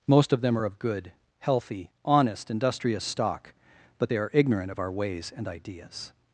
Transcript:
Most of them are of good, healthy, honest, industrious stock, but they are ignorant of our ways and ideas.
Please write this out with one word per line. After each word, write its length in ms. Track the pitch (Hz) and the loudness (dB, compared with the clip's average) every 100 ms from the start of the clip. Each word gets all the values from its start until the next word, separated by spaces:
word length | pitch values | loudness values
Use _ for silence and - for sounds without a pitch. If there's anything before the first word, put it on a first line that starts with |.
| - | 6
Most 260 | 143 143 | 6 6
of 80 | 127 | 0
them 160 | 123 | 0
are 100 | 113 | 0
of 140 | 107 95 | -2 -4
good, 320 | 117 101 90 _ _ _ | -4 -4 -8 _ _ _
healthy, 500 | - 127 - 101 85 _ | 0 0 -2 -12 -12 _
honest, 440 | - 147 123 98 - | 4 4 4 -2 -6
industrious 540 | 110 127 - 123 104 | -2 0 0 -2 -2
stock, 500 | - - 107 82 - _ _ - _ _ | -4 -2 -2 -4 -12 _ _ -20 _ _
but 140 | 120 | -2
they 80 | 113 | -2
are 140 | 107 | 2
ignorant 380 | 147 143 104 92 | 2 4 2 0
of 100 | 95 | -4
our 120 | 92 | -4
ways 400 | 95 101 87 82 | -4 -4 -6 -10
and 120 | - 104 | -10 -10
ideas. 680 | 87 104 87 87 - - _ _ | -8 -12 -14 -16 -16 -18 _ _